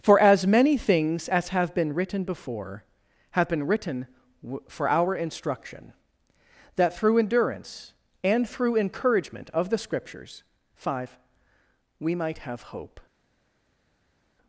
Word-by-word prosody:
For 205 -1 +8
as 200 -2 +7
many 255 +8 +6
things 165 -6 +1
as 180 -1 0
have 180 -2 -1
been 160 -4 0
written 185 +3 -2
before 110 - -8 0.5
have 175 -1 +2
been 150 -4 -2
written 165 -12 -2 0.3
w 135 +3 -9
for 145 - -3
our 175 +3 +2
instruction, 165 -3 -7 0.8
that 175 -1 +2
through 220 +3 +3
endurance 230 +1 0 0.3
and 225 +5 +2
through 240 -2 0
encouragement 220 +1 0
of 170 +3 0
the 225 - +1
scriptures - - -9 0.3
five 125 -2 -6 0.8
we 165 +2 -1
might 160 -2 -4
have 120 -4 -10
hope. - - -14
180 Hz, 125 wpm, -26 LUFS, 160-205 Hz, 0.8 s, For